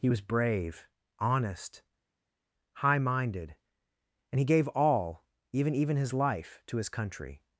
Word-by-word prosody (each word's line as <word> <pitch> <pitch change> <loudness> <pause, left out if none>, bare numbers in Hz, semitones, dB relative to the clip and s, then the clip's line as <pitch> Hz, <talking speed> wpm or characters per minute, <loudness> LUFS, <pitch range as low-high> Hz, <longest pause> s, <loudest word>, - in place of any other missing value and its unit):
He 130 - +3
was 120 -4 +3
brave, 105 -6 -1 0.3
honest, 115 -6 -1 0.9
high 140 0 +4
minded, 120 - -2 0.8
and 130 - -1
he 135 - +4
gave 160 0 +5
all, 130 - +1 0.3
even 140 +2 +1
even 150 +1 +2
his 135 -3 -1
life, 135 - -1
to 120 - -5
his 110 -2 -2
country. 80 - -8
125 Hz, 135 wpm, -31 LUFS, 100-140 Hz, 0.9 s, gave